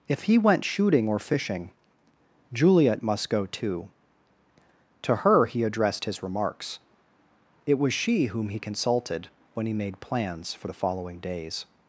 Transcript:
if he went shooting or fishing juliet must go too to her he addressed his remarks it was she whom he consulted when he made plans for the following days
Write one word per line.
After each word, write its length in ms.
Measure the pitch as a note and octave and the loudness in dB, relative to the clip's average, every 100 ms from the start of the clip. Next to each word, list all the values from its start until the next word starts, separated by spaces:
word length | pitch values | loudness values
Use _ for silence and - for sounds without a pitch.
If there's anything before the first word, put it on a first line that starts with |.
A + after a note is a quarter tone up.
| - | -4
if 160 | C#3 | -4
he 140 | - A#3 | 4 6
went 280 | G#3+ F#3 | 6 4
shooting 420 | - - G3+ C#3+ A2 | 0 0 4 4 4
or 120 | G#2 | -2
fishing 520 | - C#3+ - F#2 F2 _ _ _ _ _ _ _ _ | 0 -2 -2 -6 -6 _ _ _ _ _ _ _ _
juliet 480 | A#2 E3 F3+ C3+ G#2+ | 2 6 6 4 2
must 280 | A2 G#2 - | -2 -2 0
go 160 | A2 | -2
too 440 | F#2+ - A2 F2 G2+ _ _ _ _ _ _ _ _ _ _ _ | -2 -4 -4 -4 -8 _ _ _ _ _ _ _ _ _ _ _
to 140 | - A2+ | -2 2
her 280 | G3 G3+ | 6 6
he 180 | A2+ B2 | 4 0
addressed 420 | A2 A2 G#2+ - | -2 2 0 0
his 160 | - G2 | -6 -6
remarks 580 | F#2 G2 F#2+ - - - _ _ _ _ _ _ _ _ | -6 -4 -4 -4 -14 -16 _ _ _ _ _ _ _ _
it 140 | - C#3 | -2 0
was 140 | C#3 | 2
she 320 | - - A#3 | 0 0 0
whom 240 | B2 A2+ G#2+ | 0 -2 -4
he 100 | G#2 | -6
consulted 680 | - G#2 B2 A#2+ - E2+ - _ _ | -8 -4 0 -2 -2 -8 -8 _ _
when 120 | - | -6
he 80 | A2 | -4
made 260 | G#2+ G2+ F#2 | -4 -6 -8
plans 540 | - B2 G2+ E2 F#2 | -6 -4 -4 -6 -12
for 140 | - F#2+ | -10 -12
the 80 | |
following 460 | F2+ F#2+ F#2 F2+ F2 | -4 -4 -4 -8 -10
days 460 | F2+ F2 D#2+ - - _ | -8 -8 -8 -12 -14 _